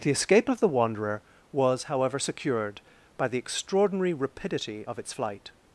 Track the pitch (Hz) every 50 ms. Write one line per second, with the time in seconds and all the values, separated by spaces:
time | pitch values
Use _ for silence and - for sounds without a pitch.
0 | - 147 135 - - - 180 220 - - 262 - 240 190 139 123 117 113 110 104
1 | 107 104 104 104 _ _ - - _ _ - 139 135 127 127 127 - - 151 131
2 | 131 131 131 139 - - 156 - - 151 123 113 107 104 101 - _ - - -
3 | _ _ _ - 135 120 117 123 - - - - - - 196 190 208 202 190 190
4 | 185 180 170 135 135 131 _ - - 185 170 139 - - 107 107 107 110 120 123
5 | 104 - - - 123 107 101 98 _ - _ _ _ _